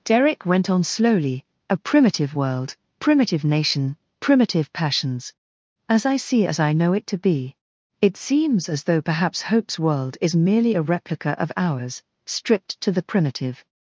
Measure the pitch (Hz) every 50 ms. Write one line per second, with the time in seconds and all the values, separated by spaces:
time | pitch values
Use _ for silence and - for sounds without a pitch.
0 | _ - 226 240 269 302 302 _ - 175 180 185 180 - 185 180 170 - - -
1 | 220 233 226 180 147 135 127 131 _ _ _ _ _ _ 196 - _ - - 294
2 | 269 208 - - 151 139 151 143 139 135 131 127 131 131 - _ _ _ _ _
3 | - 294 302 285 247 - 180 151 147 147 151 156 151 - - 143 135 135 143 _
4 | _ _ _ _ - - 277 262 240 - - 170 147 _ - - 165 143 - -
5 | - 131 127 123 - - _ _ _ _ _ _ _ _ _ _ _ - 226 220
6 | - 269 269 262 - - 269 233 196 - 156 170 156 151 151 160 170 175 185 214
7 | - - - 175 - 196 165 139 127 131 - _ _ _ _ _ _ _ _ _
8 | - 196 196 - - - 277 294 320 311 254 185 156 - 156 143 - - 170 160
9 | 151 - 160 160 185 165 - - - - 214 226 - - - - 160 160 147 139
10 | 131 131 - - - 170 165 165 165 190 208 226 233 233 214 175 151 143 175 170
11 | _ - 160 - - 151 143 - 165 160 - - 180 175 143 127 123 127 - -
12 | _ _ _ _ _ - - - _ - 226 190 _ - - _ - 214 175 185
13 | - - - 202 160 139 - - 135 127 123 - _ _ _ _ _